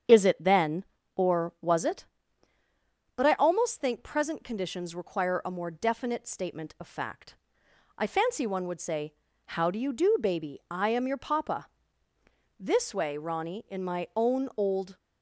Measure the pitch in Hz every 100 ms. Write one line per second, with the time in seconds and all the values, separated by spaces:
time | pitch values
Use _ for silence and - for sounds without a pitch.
0 | - 226 190 - 170 196 156 160 - _
1 | _ - 185 175 170 _ 170 170 240 381
2 | - _ _ _ _ _ _ _ _ _
3 | _ - 277 - 302 381 480 - 262 240
4 | - 302 302 311 - 220 180 180 175 170
5 | 170 202 180 180 - 180 170 165 226 226
6 | 240 233 - - 175 - 156 - - -
7 | 123 - - _ _ _ _ _ _ -
8 | 208 381 480 - 233 185 180 175 - 156
9 | 151 _ _ _ - - 170 202 269 240
10 | 370 440 214 170 151 139 _ 175 208 240
11 | 254 269 - 302 - 156 - _ _ _
12 | _ _ _ _ _ _ 196 440 - 202
13 | 156 147 160 165 165 196 - 190 185 175
14 | 180 220 233 262 269 - 196 190 185 190
15 | _ _